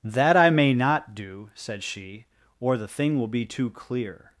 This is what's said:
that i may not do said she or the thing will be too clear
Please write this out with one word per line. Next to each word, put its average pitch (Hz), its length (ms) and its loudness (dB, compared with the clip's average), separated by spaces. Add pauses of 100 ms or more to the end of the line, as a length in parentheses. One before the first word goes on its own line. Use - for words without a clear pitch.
that 127 320 2
i 170 140 8
may 147 240 4
not 127 420 0
do 101 380 -14
said 104 300 -12
she 101 420 -12 (340)
or 127 180 0
the 107 100 -8
thing 147 300 -2
will 117 100 0
be 117 180 -2
too 120 240 -4
clear 113 560 -8 (160)